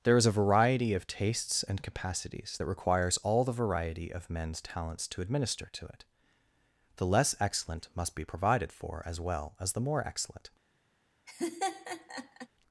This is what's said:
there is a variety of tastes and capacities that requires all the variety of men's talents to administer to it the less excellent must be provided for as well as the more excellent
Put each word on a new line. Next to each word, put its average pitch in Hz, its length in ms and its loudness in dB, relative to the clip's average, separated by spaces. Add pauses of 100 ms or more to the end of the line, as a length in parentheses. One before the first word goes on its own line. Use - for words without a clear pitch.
there 120 140 8
is 113 80 8
a 113 60 8
variety 107 640 6
of 90 100 -2
tastes - 560 -2
and - 220 -4
capacities - 720 -6
that 76 100 -2
requires 90 520 2
all 110 240 4
the 120 160 0
variety 85 540 -2
of 87 180 -10
men's 80 300 -4
talents 80 480 -8
to - 120 -8
administer 117 520 -4
to - 140 -12
it - 180 -18 (920)
the 95 100 0
less 107 340 4
excellent 82 560 -2
must 87 180 -4
be 76 100 -8
provided 98 460 0
for 80 340 -10
as 85 140 -6
well 82 400 -4
as 92 140 -4
the 117 80 -4
more 139 260 -2
excellent - 440 -10 (2250)